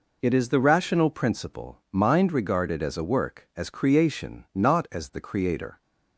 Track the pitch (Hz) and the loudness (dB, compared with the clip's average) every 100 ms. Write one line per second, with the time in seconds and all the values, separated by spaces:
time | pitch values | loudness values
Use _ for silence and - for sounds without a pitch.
0 | _ _ 127 131 123 143 135 165 - 175 | _ _ 0 0 2 2 4 4 2 2
1 | 160 - 123 95 82 62 62 - _ 95 | 2 0 -2 -2 -8 -12 -14 -16 _ 0
2 | 107 156 190 147 98 92 87 80 76 82 | 4 4 2 0 0 -2 -2 -2 -4 -4
3 | 82 131 69 - _ - 87 - 139 143 | -2 -2 -4 -8 _ -12 -12 -2 2 4
4 | 165 - 58 58 - 95 117 170 - 90 | 2 -4 -12 -14 -8 0 2 2 -2 -10
5 | 78 82 - 104 92 78 53 - _ _ | -10 -12 -6 -2 -2 -2 -8 -14 _ _
6 | _ | _